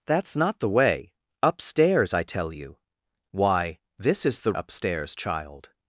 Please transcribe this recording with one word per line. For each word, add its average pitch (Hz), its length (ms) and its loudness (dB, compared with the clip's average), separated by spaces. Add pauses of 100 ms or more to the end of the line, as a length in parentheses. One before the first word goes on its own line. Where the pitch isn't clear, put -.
That's 165 300 0
not 156 240 0
the 113 100 0
way: 98 440 2 (300)
upstairs, 156 680 2
I 87 100 0
tell 82 300 -4
you! 71 240 -14 (540)
Why, 92 480 0 (180)
this 135 280 0
is 131 160 0
the 107 140 0
upstairs, 85 600 -4
child!" 76 540 -8 (200)